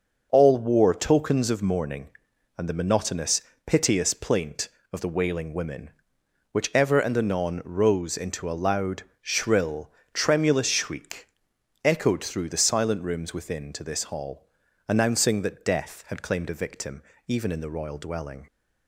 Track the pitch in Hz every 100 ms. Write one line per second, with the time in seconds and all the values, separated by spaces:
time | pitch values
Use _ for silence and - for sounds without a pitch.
0 | _ _ _ 131 139 123 117 120 104 87
1 | - 156 151 139 117 110 98 92 76 69
2 | 67 _ _ _ _ - 85 82 90 107
3 | - 90 76 - - _ - - - 98
4 | 82 - - 110 76 71 - _ _ 90
5 | 90 82 90 85 80 78 80 67 71 _
6 | _ _ _ _ _ 104 - 131 139 143
7 | 123 120 110 92 87 87 - 90 110 98
8 | 85 - 92 - 87 85 95 101 95 92
9 | - _ - - 113 107 82 76 76 _
10 | _ - - 151 156 131 127 - - 71
11 | _ - - _ _ _ _ _ 147 160
12 | 127 90 - 101 82 82 - 113 110 101
13 | 87 85 82 87 - 80 73 73 76 76
14 | - 78 69 65 _ _ _ _ - 107
15 | 113 117 - 107 92 - - 85 - -
16 | - - - 92 85 82 87 - 76 69
17 | _ _ - 120 110 82 78 80 76 73
18 | 80 82 73 67 71 _ _ _